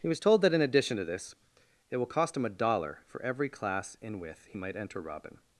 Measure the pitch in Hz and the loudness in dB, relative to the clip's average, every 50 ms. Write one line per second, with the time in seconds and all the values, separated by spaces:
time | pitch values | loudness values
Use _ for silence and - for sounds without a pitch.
0 | - 165 165 - - 202 220 208 185 180 160 165 147 135 123 139 131 - 123 101 | 0 -2 -2 4 6 6 8 8 6 6 6 4 4 6 4 4 4 4 -2 -2
1 | 92 82 87 95 - - - _ _ _ _ _ _ _ _ _ _ _ 127 123 | -2 -4 -4 -8 -8 -14 -18 _ _ _ _ _ _ _ _ _ _ _ -2 -2
2 | 123 123 - 151 165 160 - 143 123 110 98 90 117 117 113 98 80 73 73 - | -2 0 0 0 0 0 0 -2 -2 -2 -2 0 2 2 2 2 0 -4 -8 -12
3 | _ _ - - - 127 127 131 147 131 - - 110 101 95 98 95 - - _ | _ _ -12 -6 -6 -4 -2 -2 -4 -4 -4 -6 -4 -2 -2 -4 -4 -8 -16 _
4 | - 113 107 95 87 80 78 - - - - 101 92 95 - 101 104 95 - 98 | -12 -10 -10 -8 -10 -10 -12 -14 -18 -12 -10 -8 -6 -6 -6 -6 -8 -8 -8 -10
5 | 82 80 76 76 - - 82 - _ _ _ | -8 -8 -10 -10 -12 -16 -20 -20 _ _ _